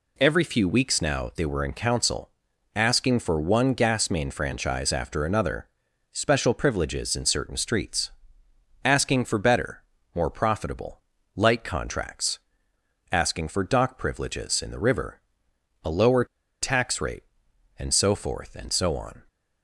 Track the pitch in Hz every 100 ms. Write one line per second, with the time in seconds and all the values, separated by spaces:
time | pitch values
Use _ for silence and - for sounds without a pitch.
0 | _ _ 143 165 151 123 92 113 135 -
1 | 78 69 60 - 78 71 69 - 117 120
2 | - - - _ _ _ _ 104 113 120
3 | 131 120 - 80 78 110 131 120 117 113
4 | - 87 69 - 69 62 - 65 67 69
5 | 60 76 78 107 85 57 - _ _ _
6 | _ - - 139 135 113 151 104 73 67
7 | 58 67 - 76 64 - - 117 - -
8 | - - - - _ _ _ _ 127 139
9 | - 131 117 110 120 120 - - _ _
10 | _ 87 78 - 110 107 71 62 50 -
11 | _ _ _ - 110 120 - 78 58 -
12 | - - - - _ _ _ _ _ _
13 | _ 90 80 - 80 98 92 127 127 -
14 | 76 65 64 - 52 - 57 62 113 98
15 | 53 - _ _ _ _ _ _ - 82
16 | 117 127 120 _ _ _ - 131 123 -
17 | 65 55 _ _ _ _ _ - 67 -
18 | 98 104 69 53 - - 78 - 92 -
19 | - - _ _ _ _